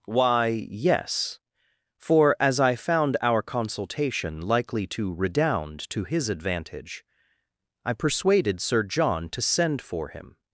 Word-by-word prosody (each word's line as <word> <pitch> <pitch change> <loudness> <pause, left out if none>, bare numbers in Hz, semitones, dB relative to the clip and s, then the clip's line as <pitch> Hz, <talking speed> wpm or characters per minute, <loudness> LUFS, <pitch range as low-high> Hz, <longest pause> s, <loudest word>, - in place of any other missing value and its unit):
"Why, 120 +1 +3 0.2
yes; 100 - 0 0.6
for, 155 -3 +5
as 140 0 +3
I 130 -2 +5
found 150 +1 +1
our 115 -2 +3
consultation 105 - -4
likely 115 0 -1
to 95 -4 -4
redound 95 - -1
to - - -4
his 160 -8 -2
advantage, 90 -3 -6 0.8
I 120 - -1
persuaded 155 - +2
Sir 110 +2 +1
John 85 -3 -1
to 125 - -7
send 155 -4 +2
for - - -7
him." - - -17
120 Hz, 125 wpm, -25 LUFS, 95-140 Hz, 0.8 s, for